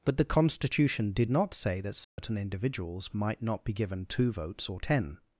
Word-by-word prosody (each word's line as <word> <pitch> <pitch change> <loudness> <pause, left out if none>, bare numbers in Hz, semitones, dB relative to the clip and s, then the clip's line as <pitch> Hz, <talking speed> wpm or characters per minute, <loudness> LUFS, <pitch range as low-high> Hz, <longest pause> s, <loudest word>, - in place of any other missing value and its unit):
But 140 -2 +1
the 155 - +5
constitution 140 -7 +3
did 120 +3 +2
not 190 +10 +2
say 90 +1 +2
that 100 +1 -6
certain 110 -2 0
individuals 100 -3 -4
might 105 +1 -3
not 110 -3 -3
be 115 - -3
given 95 -4 -4
two 125 +4 +2
votes 90 0 -5
or 95 -2 -8
ten. 110 - -1
110 Hz, 190 wpm, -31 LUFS, 95-130 Hz, -, the